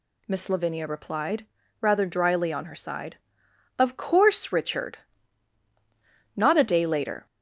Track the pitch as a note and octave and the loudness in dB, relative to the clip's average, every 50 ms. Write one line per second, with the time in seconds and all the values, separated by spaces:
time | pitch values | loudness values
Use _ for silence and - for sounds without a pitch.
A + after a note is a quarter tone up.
0 | _ _ _ _ _ - F#3+ F#3 - - F#3+ F3 F3 E3+ E3 D#3+ D#3 D#3 D3+ D3+ | _ _ _ _ _ -6 -4 -4 -2 -2 -2 0 0 -2 -2 -4 -6 -6 -6 -8
1 | - - D#3+ D3+ D3+ D#3+ G#3 A3 G#3+ _ _ _ _ _ _ _ - G#3+ G#3 G3 | -6 -8 -6 -4 -4 -4 -6 -6 -8 _ _ _ _ _ _ _ 2 2 2 2
2 | G3 F3+ - F3+ F3 F3 F3+ F3 F3 E3 D#3 C#3+ D#3+ E3+ D3 - - - C#3 C#3+ | 0 -2 0 0 2 2 2 2 0 -2 -4 -6 -8 -8 -8 -8 -6 -6 -6 -8
3 | D3 D#3+ - _ _ _ _ _ _ _ _ _ _ _ _ - C4 B3 - - | -10 -12 -14 _ _ _ _ _ _ _ _ _ _ _ _ 0 0 0 0 -10
4 | - - E4+ F4+ G4+ G#4+ G4+ - - - - E3 - - - C3 - - - - | -2 2 4 6 6 6 4 2 -4 -2 -2 -2 -2 -2 -6 -6 -8 -8 -12 -18
5 | _ _ _ _ _ _ _ _ _ _ _ _ _ _ _ _ _ _ _ _ | _ _ _ _ _ _ _ _ _ _ _ _ _ _ _ _ _ _ _ _
6 | _ _ _ _ _ _ _ G#3 G3+ C4 E4+ E4+ C4 - F3+ E3+ E3+ E3 D#3+ D3 | _ _ _ _ _ _ _ 0 2 4 4 4 4 4 2 2 2 2 0 -2
7 | C#3+ - - - - _ _ _ | -2 -4 -8 -10 -14 _ _ _